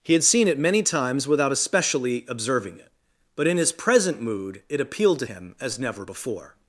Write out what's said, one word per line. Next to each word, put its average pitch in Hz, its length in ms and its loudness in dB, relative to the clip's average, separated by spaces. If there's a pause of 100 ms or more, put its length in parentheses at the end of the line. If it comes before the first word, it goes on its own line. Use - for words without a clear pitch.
He 160 100 2
had 160 100 4
seen 233 240 4
it 170 100 2
many 185 260 2
times 131 440 0
without 143 240 2
especially 127 760 0
observing 113 500 -4
it, - 140 -20 (440)
but 147 120 0
in 175 100 2
his 170 140 2
present 196 500 2
mood 98 460 -6
it 143 140 -4
appealed 170 380 2
to 131 60 -4
him 90 400 -10
as 117 180 -8
never 104 260 -6
before. 95 540 -10 (120)